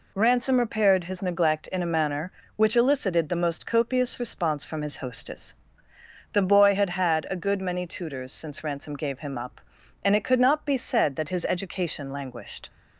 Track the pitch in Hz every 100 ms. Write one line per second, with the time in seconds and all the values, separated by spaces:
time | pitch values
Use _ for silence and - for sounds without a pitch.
0 | _ 190 226 247 254 254 233 220 208 190
1 | 175 185 185 170 160 156 - 185 175 165
2 | 151 147 180 - - - 220 240 254 285
3 | 202 165 160 175 170 165 - 233 233 254
4 | 247 - 240 - 165 147 - 156 151 -
5 | 127 - - - - - _ _ _ -
6 | - - - 208 185 202 202 196 196 175
7 | 180 160 - 185 196 202 185 180 180 -
8 | 165 135 127 - 156 - 156 143 - 143
9 | 143 131 147 131 123 - - _ - _
10 | 196 202 - 254 254 302 - 269 - 240
11 | 156 135 156 180 180 180 185 - 170 -
12 | 139 139 135 120 98 - - _ _